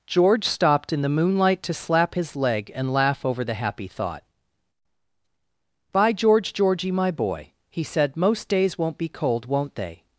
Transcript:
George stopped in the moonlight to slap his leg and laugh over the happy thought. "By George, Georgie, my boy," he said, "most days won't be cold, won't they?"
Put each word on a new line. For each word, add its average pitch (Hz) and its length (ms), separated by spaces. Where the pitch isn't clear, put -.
George 196 380
stopped - 460
in 147 100
the 139 80
moonlight 185 540
to 170 100
slap 165 420
his 170 220
leg 117 380
and 131 200
laugh 135 300
over 127 200
the 113 100
happy 104 340
thought. 87 360
"By 214 220
George, 220 400
Georgie, 185 380
my 185 200
boy," 95 420
he 165 140
said, 147 340
"most 202 300
days 190 300
won't 160 200
be 165 120
cold, 117 360
won't 139 300
they?" 87 280